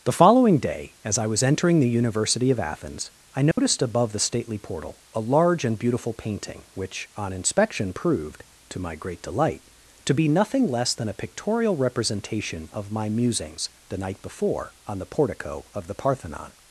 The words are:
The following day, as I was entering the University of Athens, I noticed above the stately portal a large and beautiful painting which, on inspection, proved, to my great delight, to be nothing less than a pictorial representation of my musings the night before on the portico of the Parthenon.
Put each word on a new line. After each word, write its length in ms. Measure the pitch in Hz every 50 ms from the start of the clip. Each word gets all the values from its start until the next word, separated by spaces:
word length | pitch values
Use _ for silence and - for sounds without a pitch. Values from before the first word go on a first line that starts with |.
| _
The 140 | - 123
following 400 | - 165 190 233 262 254 220 180
day, 380 | 127 - 87 73 76 73 - - - -
as 140 | 110 104 117
I 80 | 110
was 160 | 110 110 104 131
entering 360 | 131 147 - - 175 170 160
the 200 | 131 120 117 117
University 500 | 120 117 104 107 110 - - 113 127 131
of 100 | 131 110
Athens, 520 | 87 76 76 - - 73 71 - - - - - - - -
I 80 | 131 139
noticed 400 | 151 - - 190 - - - 143
above 300 | 120 104 120 120 113 107
the 60 | 101
stately 380 | - - - 120 113 113 110
portal 400 | 101 - - 101 80 76 - - - - - -
a 60 | 113
large 440 | 110 113 135 151 170 175 175 160 -
and 140 | 120 113
beautiful 380 | 104 120 120 120 117 - 120 110
painting 480 | - - 113 104 95 - - - - - - -
which, 340 | 98 95 - - - - - -
on 160 | - 104 95
inspection, 640 | 95 92 90 - - - 214 - - - 107 95 90
proved, 500 | - - 175 147 90 76 76 76 - - - - - - -
to 100 | - 92
my 160 | 92 85 82
great 260 | 78 - 95 87 -
delight, 400 | - - 85 117 160 143 78 - - - - - - - - - -
to 100 | - 139
be 120 | 127 160
nothing 400 | 151 151 180 208 - - 269 254
less 280 | 170 123 117 123 - -
than 120 | - 117
a 60 | 107 -
pictorial 640 | - - - - - - 208 220 233 233 214 190
representation 920 | 139 131 123 - 131 110 - 113 101 - - 113 107 - - - 82 80 - -
of 180 | 110 101 101
my 180 | 107 110 107 107
musings 600 | 107 117 120 120 110 - 85 76 78 - - - - - _ -
the 80 | 101
night 260 | 92 98 95 98 - -
before 500 | 87 - - 208 202 127 65 - - - - -
on 100 | - 104
the 80 | 95 92
portico 600 | - - - 147 110 82 - - - 71 73 - - -
of 100 | 104 85
the 100 | 87 101
Parthenon. 560 | - - 135 135 - - 82 73 73 78 - - - - -